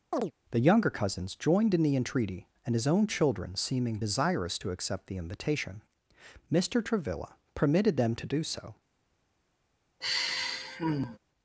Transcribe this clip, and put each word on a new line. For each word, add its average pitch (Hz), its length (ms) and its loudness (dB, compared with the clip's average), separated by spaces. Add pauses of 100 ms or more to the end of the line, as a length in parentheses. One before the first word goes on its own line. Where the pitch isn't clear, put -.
(500)
The 117 100 2
younger 175 300 6
cousins 95 460 -4
joined 190 380 4
in 165 80 2
the 147 140 4
entreaty, 117 520 -2 (180)
and 117 80 0
his 117 140 2
own 202 180 4
children 98 500 0
seeming 120 440 -2
desirous 110 600 0
to 95 140 -4
accept - 340 -6
the 95 120 -6
invitation, 98 640 -4 (680)
Mister 185 320 2
Travilla 135 540 -4 (180)
permitted 160 440 4
them 117 200 2
to - 100 -10
do 147 160 -2
so. - 320 -10 (2750)